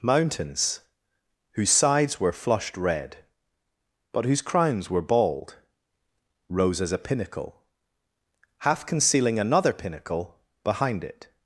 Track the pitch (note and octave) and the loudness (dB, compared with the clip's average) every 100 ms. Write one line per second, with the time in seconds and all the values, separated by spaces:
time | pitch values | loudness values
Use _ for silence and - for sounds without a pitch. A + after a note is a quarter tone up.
0 | A#2+ C#3+ E3 - D2+ C#2+ - - _ _ | 2 2 2 -4 -8 -4 -4 -6 _ _
1 | _ _ _ _ _ - G2+ - C#3+ C#3+ | _ _ _ _ _ -4 2 4 4 2
2 | C#3+ - F2+ - - A2 - F#2+ F2+ D#2 | 0 0 -2 -2 -2 -2 -2 -4 -2 -2
3 | C2 - _ _ _ _ _ _ _ _ | -6 -16 _ _ _ _ _ _ _ _
4 | _ - A#2 C#3 - F3+ E3 A2 F2 F2+ | _ -2 0 -2 0 2 2 0 0 -2
5 | E2 A#2+ G2 C#2 - - _ _ _ _ | 2 2 2 -2 -12 -20 _ _ _ _
6 | _ _ _ _ _ F2+ F#2 F2 F2+ F2+ | _ _ _ _ _ 0 2 2 -2 -4
7 | - C3 G2 - - _ _ _ _ _ | -2 -4 -4 -8 -10 _ _ _ _ _
8 | _ _ _ _ _ _ C#3+ D3+ - D#3+ | _ _ _ _ _ _ -2 -2 -2 0
9 | - C#3 B2 A2+ G#2 D#3+ E3+ - G2 D#2 | 2 4 2 2 2 4 2 -2 -8 -10
10 | - E2+ F#2 _ _ _ - G2+ C#3 G2+ | -4 -4 -4 _ _ _ -4 0 -2 -2
11 | D2+ - - _ | -8 -14 -20 _